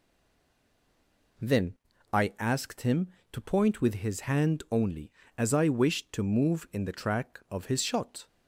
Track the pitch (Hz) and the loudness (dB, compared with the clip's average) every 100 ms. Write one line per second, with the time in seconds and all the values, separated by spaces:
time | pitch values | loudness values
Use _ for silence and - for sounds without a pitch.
0 | _ _ _ _ _ _ _ _ _ _ | _ _ _ _ _ _ _ _ _ _
1 | _ _ _ _ 110 127 90 - _ _ | _ _ _ _ 2 2 2 -6 _ _
2 | _ 104 104 - 110 131 - - 120 143 | _ 0 0 -2 -2 -2 -4 -4 0 0
3 | 180 - _ - - 190 214 214 120 101 | -2 -8 _ -12 -2 2 2 2 0 0
4 | 107 95 - 143 156 156 - 117 110 78 | -4 -4 -2 2 2 0 -2 0 0 -2
5 | 76 _ - - 113 147 160 120 135 - | -12 _ -18 -4 0 2 2 4 2 2
6 | - - 98 110 147 165 - 101 92 - | -6 -2 2 2 2 0 -4 -4 -4 -4
7 | 110 107 - - _ 98 - 131 - 233 | -2 -2 -4 -14 _ -8 -2 -2 0 -4
8 | - - - _ | -4 -12 -20 _